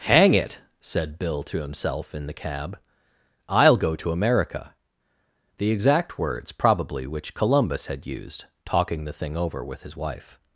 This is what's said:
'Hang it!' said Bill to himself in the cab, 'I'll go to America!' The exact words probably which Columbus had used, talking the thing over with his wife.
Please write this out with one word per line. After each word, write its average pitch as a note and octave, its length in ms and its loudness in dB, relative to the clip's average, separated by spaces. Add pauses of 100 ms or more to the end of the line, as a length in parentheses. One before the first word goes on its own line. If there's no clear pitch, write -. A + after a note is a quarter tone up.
'Hang E3+ 280 6
it!' F2 240 0 (220)
said D#2 400 -4
Bill D#2 240 -2
to - 180 -4
himself D2 540 -6
in D2+ 100 -6
the D2 80 -8
cab, D2 460 -6 (680)
'I'll B2 300 6
go E2 200 0
to - 140 -2
America!' G2 640 0 (840)
The G#2 100 2
exact B2 480 2
words C#2+ 340 -4
probably D2+ 540 2
which D2+ 300 -8
Columbus A2 500 2
had C#2+ 220 -8
used, A1 380 -10 (200)
talking E2+ 400 0
the D2 80 -6
thing D2+ 240 -6
over D#2 260 -4
with C2 200 -10
his D2 120 -14
wife. - 440 -8 (160)